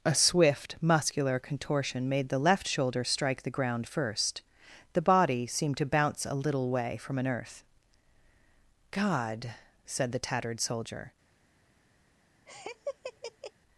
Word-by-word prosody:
A 160 -2 +2
swift 160 0 +6
muscular 145 -5 +3
contortion 135 -2 -3
made 135 -1 -1
the 135 - 0
left 185 +7 +4
shoulder 125 -4 0
strike 130 +1 0
the 135 - -5
ground 120 -3 -2
first. 115 - -1 0.5
The 180 - +2
body 165 -10 +5
seemed 140 +4 -1
to 150 - 0
bounce 150 +2 +1
a - - -5
little 135 -2 -1
way 120 -3 -2
from 135 +3 -7
an 130 +1 -1
earth. 125 -4 -6 1.3
"God!" 120 - -2 0.3
said 130 -4 -2
the 130 - -3
tattered 115 -3 -4
soldier. 115 -2 -4
135 Hz, 120 wpm, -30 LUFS, 125-150 Hz, 1.3 s, swift